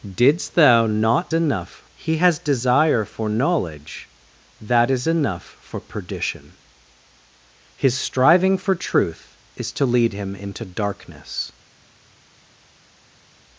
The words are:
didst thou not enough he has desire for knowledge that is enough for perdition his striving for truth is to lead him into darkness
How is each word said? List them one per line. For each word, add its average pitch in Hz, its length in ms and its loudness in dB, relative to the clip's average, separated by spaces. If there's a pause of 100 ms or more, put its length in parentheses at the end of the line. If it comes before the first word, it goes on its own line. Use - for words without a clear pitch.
didst 120 520 0
thou 120 320 4
not 110 460 0
enough 147 500 -2 (120)
he 160 220 -4
has 170 220 2
desire 127 680 2
for 110 240 -4
knowledge 107 800 -2 (520)
that 120 300 2
is 127 160 0
enough 139 540 -2
for - 180 -8
perdition 87 760 -8 (1200)
his 127 220 0
striving 170 600 2
for 190 180 -2
truth - 640 -4 (180)
is - 180 -8
to - 120 -2
lead 120 280 2
him 98 220 -6
into 98 300 -8
darkness - 880 -8 (2000)